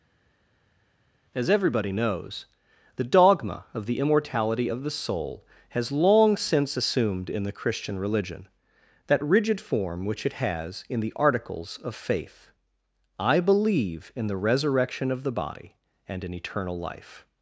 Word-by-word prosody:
As 125 -2 -2
everybody 120 - +2
knows, 105 -4 -3 0.5
the 130 - -1
dogma 185 +10 +5
of 110 -3 -6
the 120 +2 -2
immortality 125 -6 +1
of 120 +3 -4
the 150 - -3
soul 150 - -5 0.3
has 120 +2 -3
long 205 +8 +6
since 150 -9 +1
assumed 110 -7 0
in 105 - -3
the 100 - -4
Christian 105 -3 -4
religion 95 -2 -3 0.6
that 145 0 +3
rigid 210 +6 +3
form 95 - -3
which 110 - -4
it - - -1
has 85 +2 -4
in 120 -3 -2
the 110 0 -4
articles 120 - 0
of - - -8
faith:" - - -5 0.7
I 130 - +4
believe 185 - +1
in 115 -4 -3
the 100 - -3
resurrection 130 +4 +1
of 130 +1 -5
the 135 - -1
body - - -7 0.3
and 95 -1 -7
in 90 -1 -7
eternal 90 0 -6
life." 85 - -11
120 Hz, 145 wpm, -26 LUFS, 100-150 Hz, 0.7 s, long